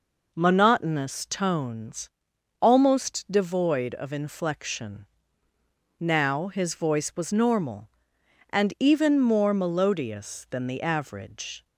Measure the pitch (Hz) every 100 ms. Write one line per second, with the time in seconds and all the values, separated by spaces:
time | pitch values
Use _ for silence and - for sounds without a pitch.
0 | _ _ _ - 175 185 214 240 165 156
1 | 135 - - - 196 170 127 113 110 -
2 | - _ _ _ _ _ 220 254 269 269
3 | - - - 196 175 185 175 139 123 120
4 | 135 143 147 - 160 143 - - 110 101
5 | 101 _ _ _ _ _ _ _ _ _
6 | 170 156 139 139 190 196 175 - 160 151
7 | - - 160 208 240 226 143 101 107 _
8 | _ _ _ _ _ 202 202 - 269 294
9 | 311 285 247 214 202 202 180 170 196 180
10 | 120 104 - - - 127 127 127 165 160
11 | 139 101 - - - - _